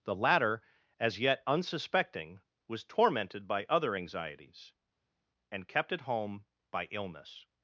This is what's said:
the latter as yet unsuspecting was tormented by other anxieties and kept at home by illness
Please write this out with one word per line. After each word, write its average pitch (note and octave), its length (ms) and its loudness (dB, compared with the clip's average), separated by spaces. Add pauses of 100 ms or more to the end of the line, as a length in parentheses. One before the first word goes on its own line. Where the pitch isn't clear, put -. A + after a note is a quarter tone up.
the G2+ 120 -2
latter A2+ 480 4 (360)
as A2+ 200 0
yet C3 260 2
unsuspecting C#3+ 920 -2 (280)
was A2+ 160 -6
tormented G#2+ 640 2
by G2+ 220 0
other D3 260 2
anxieties E2 800 -8 (800)
and F#2+ 160 -8
kept - 240 0
at F3+ 100 -4
home G#2+ 440 -4 (260)
by F2+ 200 -4
illness F#2 540 -10 (180)